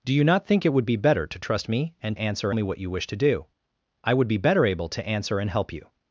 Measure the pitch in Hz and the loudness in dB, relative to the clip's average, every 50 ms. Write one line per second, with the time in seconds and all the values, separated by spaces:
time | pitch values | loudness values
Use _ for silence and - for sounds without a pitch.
0 | _ 127 135 143 147 156 175 196 - - 208 196 - 165 139 135 117 110 117 104 | _ 0 2 2 4 4 2 2 2 2 0 2 2 2 2 2 2 2 -2 2
1 | 107 147 143 92 76 - - 92 - - 113 104 - - 110 123 151 165 _ _ | 2 2 2 2 0 -4 -8 -12 -4 -4 -4 -4 -2 -2 -2 -2 -2 -4 _ _
2 | - 107 110 - 107 107 104 - - 101 101 113 104 95 92 - 95 90 90 90 | -6 -6 -4 -2 -4 -4 -4 -2 -2 0 0 0 0 -2 -4 -4 -4 -4 -4 -4
3 | - - 107 101 139 147 123 78 73 _ _ _ _ _ _ _ _ _ _ _ | -4 -6 -4 0 0 0 0 0 -6 _ _ _ _ _ _ _ _ _ _ _
4 | - 113 123 131 131 107 107 101 95 147 196 190 131 104 92 82 85 82 - - | 0 0 2 2 2 2 0 2 2 2 4 4 4 2 2 0 -4 -6 -6 -8
5 | - 107 107 104 98 - 107 98 104 107 85 101 95 - 82 73 - _ _ _ | -4 -4 -4 -4 -2 -2 -2 -2 -2 0 -2 -2 -2 -2 -8 -14 -14 _ _ _
6 | _ _ | _ _